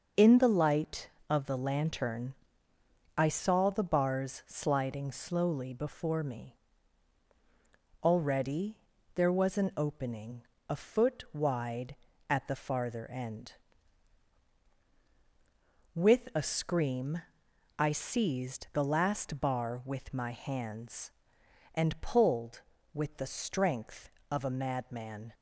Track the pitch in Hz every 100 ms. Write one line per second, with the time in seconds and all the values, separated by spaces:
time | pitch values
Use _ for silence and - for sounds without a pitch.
0 | _ - 214 240 247 190 156 151 156 -
1 | - _ _ 151 139 131 135 139 156 -
2 | 120 113 123 - _ _ _ _ _ _
3 | _ - 160 - - 180 196 196 185 147
4 | 135 131 135 - - - 156 139 135 139
5 | 139 - - 170 175 147 131 123 147 -
6 | 165 160 147 117 131 _ _ _ _ _
7 | _ _ _ _ _ _ _ _ _ _
8 | 170 180 147 135 131 147 208 220 _ _
9 | _ - 175 180 190 202 196 - 147 -
10 | 123 113 113 120 _ _ - 143 - -
11 | 247 254 - 147 147 123 120 120 127 -
12 | _ _ - 139 - 135 - 127 120 113
13 | - 127 120 110 - - _ _ _ _
14 | _ _ _ _ _ _ _ _ _ _
15 | _ _ _ _ _ _ _ _ _ 165
16 | 196 240 - 156 - - - 175 143 127
17 | 135 165 - _ _ _ _ - 151 151
18 | - 240 208 127 127 - - 147 143 151
19 | 185 208 - 143 143 127 117 123 127 135
20 | - 127 120 120 - 131 113 107 117 -
21 | - _ _ _ _ _ - - 160 -
22 | - 240 208 117 117 - _ _ _ 147
23 | 151 - 131 - - - 190 120 - -
24 | - - _ 143 131 131 135 127 - 120
25 | 110 107 110 -